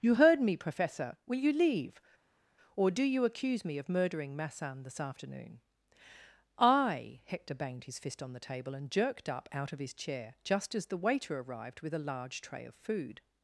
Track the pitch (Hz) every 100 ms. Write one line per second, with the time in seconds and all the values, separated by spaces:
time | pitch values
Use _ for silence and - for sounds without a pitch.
0 | 233 233 311 320 226 170 165 - 170 -
1 | 123 - - 254 285 294 349 208 113 -
2 | _ _ _ _ _ _ _ - 190 185
3 | 269 262 233 233 262 240 170 143 139 180
4 | 180 165 139 143 156 - 147 135 131 -
5 | 143 135 135 131 123 117 _ _ _ _
6 | - - - _ _ - 240 277 262 139
7 | 113 131 - 185 - 135 139 123 - -
8 | 135 - 131 123 - 127 127 135 139 190
9 | 247 - - 131 - 139 139 143 135 -
10 | - 135 110 - - 196 - 220 - 180
11 | 196 269 - 143 123 117 117 - 160 160
12 | 147 131 127 - - 131 120 - - 220
13 | 123 - _ _